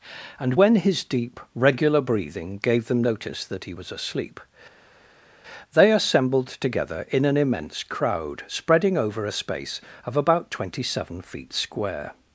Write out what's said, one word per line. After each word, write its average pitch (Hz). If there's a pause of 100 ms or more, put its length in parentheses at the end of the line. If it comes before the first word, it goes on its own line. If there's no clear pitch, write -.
(380)
And 127
when 202
his 185
deep, 120 (140)
regular 143
breathing 98
gave 117
them 120
notice 117
that 95
he 92
was 90
asleep, - (1300)
they 190
assembled 131
together 82
in 135
an 143
immense 123
crowd, 82
spreading 175
over 107
a 104
space - (240)
of 123
about 147
twenty -
seven -
feet -
square. 92 (220)